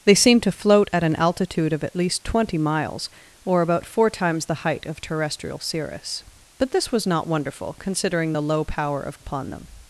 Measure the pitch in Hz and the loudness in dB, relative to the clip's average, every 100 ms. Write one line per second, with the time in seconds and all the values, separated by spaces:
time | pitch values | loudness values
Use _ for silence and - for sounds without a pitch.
0 | - 196 247 240 208 - 208 208 202 175 | 6 8 8 6 4 0 6 6 6 2
1 | 165 151 165 170 185 - 160 151 151 180 | 2 2 2 0 -2 0 0 0 -4 -2
2 | 180 - - 226 220 165 151 156 143 - | -2 -2 -2 -2 0 0 0 0 -2 -6
3 | - - - - - 180 170 170 - - | -12 -14 -20 -12 0 2 2 0 0 2
4 | 220 - 175 160 - 160 165 147 - 156 | 2 2 -2 -2 -4 -4 -2 -4 -6 -10
5 | - 156 151 - - 139 - 160 147 - | -6 -4 -4 -6 -10 -8 -6 -6 -8 -10
6 | - - - - - - 269 370 - 226 | -10 -12 -12 -20 -20 -4 0 0 0 -2
7 | 190 160 160 156 135 - - - 196 185 | 0 0 0 -2 -2 -8 -10 -8 -6 -2
8 | 196 170 160 156 147 156 151 - 147 143 | -2 0 0 -2 0 -2 -2 -2 -2 -4
9 | - - - 139 135 - - - | -6 -12 -8 -8 -8 -12 -16 -20